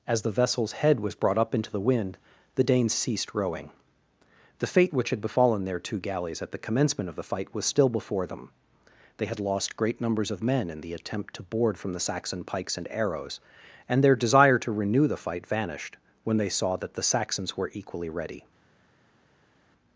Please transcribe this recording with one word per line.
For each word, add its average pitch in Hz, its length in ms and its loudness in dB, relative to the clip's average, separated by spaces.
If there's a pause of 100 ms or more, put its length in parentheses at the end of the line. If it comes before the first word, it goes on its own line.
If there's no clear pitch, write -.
As 117 160 0
the 113 80 -2
vessel's 123 420 0
head 147 260 4
was 104 160 -4
brought 98 220 2
up 113 160 2
into 110 180 -2
the 104 80 -2
wind 104 380 0 (380)
the 131 80 4
Danes 123 300 4
ceased - 400 -4
rowing. 80 360 -4 (880)
The - 80 -2
fate 180 260 4
which 127 180 0
had 110 100 -2
befallen 110 440 2
their 92 140 -4
two 104 200 -6
galleys 90 420 -4
at 90 100 -8
the 85 60 -8
commencement 113 520 0
of 80 60 -12
the 85 80 -6
fight - 300 -4
was 107 120 -6
still 139 220 4
before 104 380 -2
them. 71 260 -12 (680)
They 110 80 -2
had 98 140 -6
lost 98 380 -2
great 113 240 -2
numbers 110 300 0
of 92 120 -6
men 120 260 0
in 78 120 -10
the 82 120 -8
attempt 101 420 -8
to - 80 -12
board 110 340 -2
from 95 160 -6
the 90 60 -6
Saxon 90 440 -6
pikes - 340 -6
and 87 120 -10
arrows, 82 500 -4 (480)
and 127 160 4
their 139 120 8
desire 123 440 8
to - 120 -4
renew 107 360 2
the 98 100 -2
fight 87 300 -8
vanished 98 500 -4 (260)
when 110 140 2
they 104 120 0
saw 92 280 -2
that - 180 -8
the 95 80 -4
Saxons - 520 -2
were 92 180 -4
equally 87 360 -8
ready. 80 360 -8 (1500)